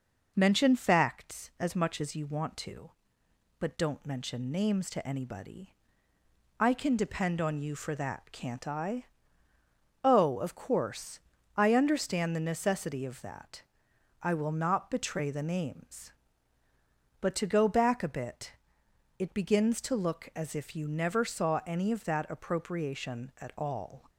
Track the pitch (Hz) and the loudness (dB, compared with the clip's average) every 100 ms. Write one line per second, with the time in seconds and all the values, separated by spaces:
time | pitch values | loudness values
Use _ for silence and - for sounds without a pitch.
0 | _ _ _ - 190 202 277 254 - 170 | _ _ _ 4 4 6 6 6 6 6
1 | 135 - - - - _ 175 180 165 - | 6 0 -18 -16 -16 _ -4 0 -2 -2
2 | 147 156 143 147 160 - - - - _ | -6 -6 -6 -4 -6 -8 -12 -14 -18 _
3 | _ _ _ _ _ _ 165 - 165 - | _ _ _ _ _ _ -6 -2 -2 -2
4 | 143 131 - 123 127 170 214 196 175 - | -8 -8 -6 -6 -4 0 0 0 -2 -6
5 | - 135 123 98 - - 190 _ _ _ | -6 -6 -6 -10 -12 -16 -18 _ _ _
6 | _ _ _ _ _ _ 226 262 294 233 | _ _ _ _ _ _ 2 4 2 2
7 | 214 - 185 170 160 151 147 147 - 147 | 0 0 0 0 -2 -2 -6 -6 -6 -4
8 | 139 107 _ - 127 120 151 151 170 247 | -4 -6 _ -10 -8 -8 -6 -6 -4 -6
9 | - _ _ _ _ _ _ _ _ _ | -10 _ _ _ _ _ _ _ _ _
10 | 269 240 160 120 175 - - 220 113 - | 6 8 6 0 -6 -8 0 2 2 -6
11 | - - _ _ _ - 208 240 285 294 | -14 -18 _ _ _ 2 6 6 4 2
12 | - 180 170 165 160 165 202 190 160 139 | 0 -2 0 0 -2 0 0 0 -4 -6
13 | 131 123 98 64 - - _ _ _ _ | -8 -10 -14 -14 -16 -20 _ _ _ _
14 | _ _ 175 165 151 160 165 196 - 254 | _ _ -2 0 0 0 2 2 0 -4
15 | - - 147 143 151 185 156 - - - | -2 -2 -2 -2 -2 -2 -4 -8 -18 -20
16 | - _ _ _ _ _ _ _ _ _ | -20 _ _ _ _ _ _ _ _ _
17 | _ _ 190 - 190 208 220 233 233 247 | _ _ -2 0 2 4 6 4 4 2
18 | 160 135 120 - - - _ _ _ _ | -4 -4 -8 -10 -18 -18 _ _ _ _
19 | _ _ 185 - 175 208 220 233 - 247 | _ _ -4 -4 2 4 4 0 -2 0
20 | 175 - - - 160 151 - 160 151 156 | 0 -2 -8 -8 -6 -6 -8 -8 -4 -2
21 | 170 226 233 - 165 156 - 170 196 226 | 0 0 -2 0 0 0 -2 -2 0 -2
22 | - 156 151 156 - 170 - 175 147 135 | 0 -2 -2 -10 -2 -4 -2 -4 -4 -4
23 | - 120 131 - 135 - 147 120 - 139 | -8 -8 -10 -12 -14 -6 -6 -4 -8 -14
24 | - | -20